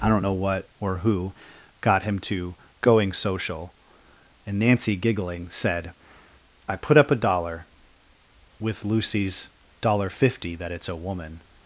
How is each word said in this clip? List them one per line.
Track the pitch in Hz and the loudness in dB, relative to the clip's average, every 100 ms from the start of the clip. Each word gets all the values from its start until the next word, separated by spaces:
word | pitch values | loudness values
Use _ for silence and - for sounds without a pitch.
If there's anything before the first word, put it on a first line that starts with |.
I | 110 | 4
don't | 107 | 2
know | 98 | 2
what, | 95 95 95 - _ | 0 0 -2 -6 _
or | 101 90 | -4 0
who, | 104 98 92 - - - - _ | 0 0 -4 -10 -20 -20 -20 _
got | - 95 | 2 2
him | 107 98 | 2 -4
to | - 95 90 87 - _ | -4 -6 -6 -12 -20 _
'going | 123 113 98 | 4 6 4
social.'" | - 104 95 - 80 90 _ _ _ _ _ _ _ - | -2 -4 -4 -6 -8 -12 _ _ _ _ _ _ _ -6
And | 101 | 0
Nancy, | 113 123 - 95 | 4 4 2 0
giggling, | 113 104 90 87 87 | 0 0 -4 -8 -8
said: | - 104 85 82 - - - - _ _ _ - | -2 -2 -2 -6 -18 -20 -20 -20 _ _ _ -8
"I | 98 | -8
put | - 151 | 6 6
up | 139 | 6
a | |
dollar, | 123 107 90 85 82 - _ _ _ _ _ _ _ _ _ | 2 2 0 -2 -10 -14 _ _ _ _ _ _ _ _ _
with | 110 104 | -6 -4
Lucy's | 104 110 - 107 98 - - _ _ _ | -2 0 0 0 0 -4 -8 _ _ _
dollar | 113 104 95 | 0 2 0
fifty | - 131 - 87 | 2 2 2 -10
that | 82 85 | -8 -8
it's | 87 - | -8 -8
a | |
woman." | 85 90 95 78 80 - _ | -8 -6 -8 -10 -14 -20 _